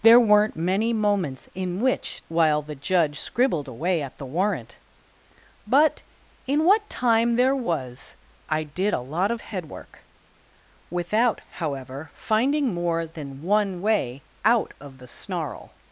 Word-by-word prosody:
There 230 +2 +10
weren't 210 -2 +4
many 190 +8 +1
moments 205 -11 0
in 185 0 -3
which 260 +2 -1
while 160 -2 +2
the 150 +1 -7
judge 150 0 +1
scribbled 200 - 0
away 160 +7 -1
at 135 -2 -8
the 135 - -7
warrant, 160 - -2 0.9
but 285 +7 +3 0.4
in 290 +4 +2
what 420 +4 +4
time 235 -1 +2
there 255 +2 +4
was 150 - -4 0.3
I 155 0 0
did 185 +8 -1
a - - 0
lot 165 - -1
of 235 -1 -2
head 185 -7 -6
work, - - -12 0.9
without, 210 +8 +1
however, 140 -2 -5
finding 260 +2 +1
more 170 -1 -1
than 145 -4 -9
one 195 0 +1
way 140 - 0 0.2
out 230 0 +3
of 135 -2 -12
the 125 - -12
snarl. 120 - -5
180 Hz, 145 wpm, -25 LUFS, 150-225 Hz, 0.9 s, There